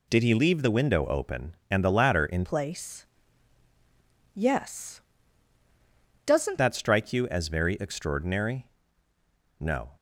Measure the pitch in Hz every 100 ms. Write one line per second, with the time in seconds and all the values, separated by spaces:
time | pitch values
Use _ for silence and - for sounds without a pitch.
0 | _ 117 117 110 160 170 131 107 143 90
1 | 69 69 - 62 71 - _ 95 92 101
2 | 135 87 73 90 90 156 143 180 - -
3 | _ _ _ _ _ _ _ _ _ _
4 | _ _ _ 202 233 277 - - - -
5 | _ _ _ _ _ _ _ _ _ _
6 | _ _ - 302 403 381 127 - - 107
7 | - 123 123 87 80 80 85 101 98 -
8 | 80 71 87 98 110 127 - _ _ _
9 | _ _ _ _ _ _ 76 67 57 -